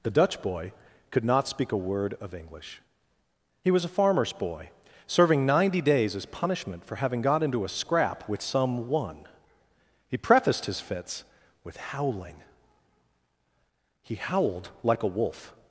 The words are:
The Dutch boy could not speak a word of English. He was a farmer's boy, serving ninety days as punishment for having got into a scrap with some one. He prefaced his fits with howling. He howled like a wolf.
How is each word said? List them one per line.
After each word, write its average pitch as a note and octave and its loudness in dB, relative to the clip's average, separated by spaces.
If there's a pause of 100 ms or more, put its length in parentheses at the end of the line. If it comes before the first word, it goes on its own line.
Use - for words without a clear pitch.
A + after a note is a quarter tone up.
The A2 -2
Dutch D3+ 2
boy F2+ -6 (380)
could B2 0
not B2+ 2
speak - -4
a A2 0
word G2 -2
of F#2+ -12
English. E2 -16 (800)
He F#3 4
was F3+ 2
a E3 -8
farmer's F#3+ 2
boy, E2 -8 (360)
serving D#3+ 6
ninety F3 4
days B2+ 4
as G2 -6
punishment E3+ -6
for - -12
having A#2+ -2
got D3 2
into B2 0
a F#2 -6
scrap - -2
with G#2 -4
some B2 -2
one. A#2 -4 (920)
He F#3+ -4
prefaced - 4
his G2+ -4
fits - -10 (400)
with - -16
howling. G#2 -6 (1600)
He - -8
howled G2+ -2 (140)
like A2+ 4
a A2 0
wolf. F#2 -4 (160)